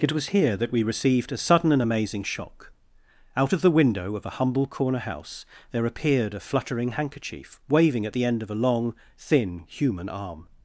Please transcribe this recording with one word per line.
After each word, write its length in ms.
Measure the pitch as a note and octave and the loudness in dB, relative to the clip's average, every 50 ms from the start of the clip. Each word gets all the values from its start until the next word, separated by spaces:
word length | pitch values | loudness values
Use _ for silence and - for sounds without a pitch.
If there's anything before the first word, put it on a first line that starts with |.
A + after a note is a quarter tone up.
It 120 | - C#3 D3+ | 0 0 0
was 160 | D#3 C#3+ - | -4 -4 0
here 280 | - G3+ E3+ A#2+ G#2 | 2 4 4 4 2
that 140 | F#2+ - - | 0 0 0
we 100 | B2 A#2+ | 2 0
received 500 | G#2+ G#2+ A2 - - C3+ B2+ B2+ A#2+ - | 2 0 -2 2 2 2 2 2 0 -2
a 60 | C3+ | -8
sudden 340 | - - - F3 E3 - D#3+ | -8 -4 -2 -2 0 2 2
and 100 | D3 C3+ | 2 2
amazing 440 | A#2+ A2+ A2+ A2 G#2+ G2+ - G2+ G2 | 2 0 0 -2 -2 -2 -4 -8 -6
shock. 480 | - - - F#2+ - - - - - - _ _ _ _ - _ _ _ _ - _ _ | -6 -8 -8 -10 -14 -16 -20 -20 -20 -20 _ _ _ _ -20 _ _ _ _ -20 _ _
Out 180 | B2+ C#3 C#3 | 0 0 2
of 100 | G3 D#3 | 0 4
the 140 | D3 F#3 D#3 | 4 4 6
window 400 | D#3+ D3+ B2 G#2 F#2+ F2+ G2 G#2 | 6 6 6 4 2 -4 -4 -6
of 80 | G#2 - | -6 -6
a 140 | - - - | -8 -4 -2
humble 300 | C3 C3 A#2+ C3+ C#3 C#3 | -2 0 2 0 -2 -2
corner 320 | - - C#3 C3 C3 B2 | -2 -2 -2 0 0 -2
house 440 | A#2 A#2+ E2 D2 D2 - - - - _ - - - - | -4 -6 -8 -8 -10 -14 -16 -18 -18 _ -20 -20 -18 -6
there 140 | - A#2 A#2 | -2 0 0
appeared 500 | A#2 - - - D#3 C#3 C3 A2 G#2 G#2 | 0 -2 -2 0 2 2 2 2 0 -4
a 40 | G2 | -8
fluttering 500 | - - - C3 - - C#3 A#2 A#2+ B2 | -6 -2 -2 -2 -2 -2 -4 -2 -2 -2
handkerchief 720 | A2 - D3+ C#3 - C#3+ - - D3 - - - - - _ - | -2 -4 -6 -6 -8 -10 -12 -12 -12 -12 -16 -18 -20 -20 _ 2
waving 380 | C#3 D#3 E3 D#3+ B2 A#2 G#2 | 4 6 6 4 4 0 -4
at 80 | G#2+ | -2
the 140 | - B2 B2 | -2 0 0
end 160 | B2 A#2+ A2+ | 2 0 0
of 100 | A2 G2 | -2 -4
a 100 | G#2+ G#2+ | -2 0
long, 320 | A#2+ B2+ A#2+ A#2 A#2 A#2 A2+ - - - _ | 2 2 2 2 0 -4 -6 -8 -20 -20 _
thin 460 | _ - - D#3+ C3+ A2+ F#2 F2 E2+ D#2+ | _ 0 2 2 2 2 0 -6 -10 -12
human 420 | _ - - D3 C3+ G2 F2 F2+ G2 | _ -4 -2 0 0 0 -2 -6 -8
arm. 380 | - G2 G2+ F#2 E2 D#2 F2 - - - | -8 -8 -8 -10 -10 -12 -16 -20 -20 -20